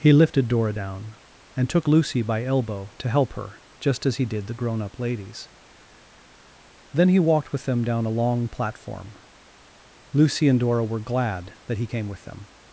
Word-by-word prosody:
He 150 -2 +8
lifted 145 -4 +6
Dora 115 -2 +1
down 105 +1 -8 0.4
and 125 -1 +1
took 170 -3 +1
Lucy 150 -4 +4
by 115 +1 -2
elbow 110 -7 -2
to 125 - -4
help 135 +1 +2
her - - -11 0.2
just 135 -1 -1
as 130 -3 +1
he 130 -3 0
did 105 -3 -5
the 120 - -7
grown 115 -2 -3
up 100 +1 -11
ladies. 120 -5 -6 1.4
Then 175 +5 +5
he 190 +1 +6
walked 160 -3 +3
with 140 - -5
them 125 -3 0
down 115 -1 -1
a 110 - -2
long 120 +1 0
platform. - - -8 1.0
Lucy 150 +1 +4
and 125 -2 +5
Dora 120 -1 +1
were 115 +1 -4
glad 110 -6 -3
that 120 -3 -4
he 120 - -3
came 110 -2 -5
with 100 -2 -12
them. - - -16
120 Hz, 185 wpm, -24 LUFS, 110-135 Hz, 1.4 s, He